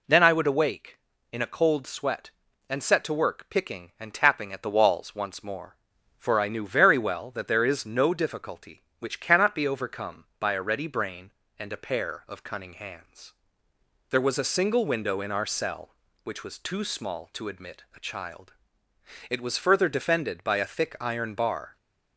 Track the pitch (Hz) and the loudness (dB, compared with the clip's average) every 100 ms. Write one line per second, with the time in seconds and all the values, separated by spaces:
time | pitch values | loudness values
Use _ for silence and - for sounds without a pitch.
0 | - 160 170 165 147 139 147 92 - - | 6 8 8 6 2 2 0 -2 -16 -20
1 | _ _ _ 120 120 - 165 151 131 - | _ _ _ -6 -6 2 2 2 -4 -4
2 | 139 - - _ _ _ _ 139 - 202 | -4 -4 -8 _ _ _ _ -6 2 2
3 | - 151 135 - - 196 - 98 87 _ | 2 0 0 -2 -4 -4 -4 -12 -12 _
4 | 110 - 147 - 101 95 107 104 107 85 | -14 4 4 4 -8 -6 0 6 6 4
5 | - 104 98 - 101 95 85 _ _ _ | -6 -6 -6 -6 -8 -10 -10 _ _ _
6 | _ _ - 110 104 113 101 123 190 143 | _ _ 0 2 2 -2 -2 6 6 6
7 | 107 87 117 117 104 113 120 143 110 117 | 0 -4 -6 -10 0 2 2 0 -2 2
8 | 151 165 165 110 - 87 - 82 _ _ | 2 2 -2 -4 -10 -12 -16 -20 _ _
9 | 117 - - 175 208 - 143 135 123 - | -10 -10 4 4 4 0 -4 -2 -6 -6
10 | 92 82 _ _ 104 95 95 113 156 127 | -10 -10 _ _ -2 0 -2 -4 -2 -4
11 | 98 90 95 _ _ _ 107 101 - 127 | -4 -6 -18 _ _ _ -10 -10 -4 -2
12 | 87 - - 98 - 104 92 87 104 85 | -2 -8 -12 -14 -10 -10 -10 -14 -14 -14
13 | _ - - _ _ _ _ _ _ _ | _ -20 -20 _ _ _ _ _ _ _
14 | _ 131 135 131 127 - 196 240 185 113 | _ 2 2 0 -2 0 2 2 0 -2
15 | 104 98 101 101 107 - 101 80 80 _ | -2 -2 -2 -4 -4 -4 -4 -6 -14 _
16 | _ _ - - 98 - - 190 202 - | _ _ -10 -8 -10 -10 -8 -6 -6 -6
17 | 107 85 82 - 107 92 90 - _ - | -6 -6 -10 -10 -10 -10 -14 -16 _ -14
18 | - 104 90 82 95 _ _ _ _ _ | -10 -8 -10 -12 -20 _ _ _ _ _
19 | - - - 123 123 - 180 190 175 131 | -20 -20 -8 -6 -4 -2 4 4 4 0
20 | - 165 123 87 - 101 98 - 160 - | 2 2 0 -4 0 0 0 -2 -4 -2
21 | 120 117 117 104 117 85 - _ _ _ | -6 -4 -6 -2 -2 -2 -8 _ _ _
22 | _ | _